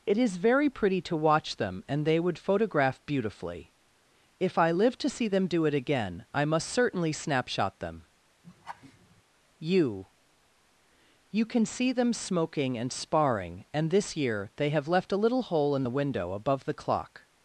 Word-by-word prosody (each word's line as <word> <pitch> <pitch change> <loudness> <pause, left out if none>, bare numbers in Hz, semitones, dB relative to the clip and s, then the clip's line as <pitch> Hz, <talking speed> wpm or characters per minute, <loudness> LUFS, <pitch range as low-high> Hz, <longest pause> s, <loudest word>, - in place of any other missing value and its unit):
It 205 - +2
is 240 -7 +2
very 260 +10 +4
pretty 190 -8 0
to 170 - -3
watch 155 0 +2
them 95 -5 -5
and 145 +2 -2
they 160 +1 +4
would 175 -2 -1
photograph 175 -10 +1
beautifully. 110 -11 -6 0.7
If 185 +2 -1
I 165 -2 +5
live 230 +9 +3
to 295 - 0
see 240 -2 -2
them 195 -2 +1
do 170 -2 +1
it 150 -1 +2
again 125 - -2
I 145 - +2
must 160 +2 0
certainly 185 -10 +1
snapshot 125 - -2
them. 80 0 -11 1.5
You 155 - +1 1.2
You 220 +3 +1
can 235 -1 +1
see 250 +4 -1
them 245 -2 +2
smoking 160 - -2
and 125 +1 -4
sparring, 110 - 0
and 155 +2 -1
this 200 -1 +2
year 115 -9 -3
they 145 0 0
have 150 -1 -1
left 180 +2 +1
a 195 - +1
little 235 +5 +2
hole 150 -7 +1
in 135 - -1
the 125 +1 -3
window 120 -10 -2
above 130 +7 -2
the 150 - -3
clock. - - -4
155 Hz, 170 wpm, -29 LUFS, 130-195 Hz, 1.5 s, I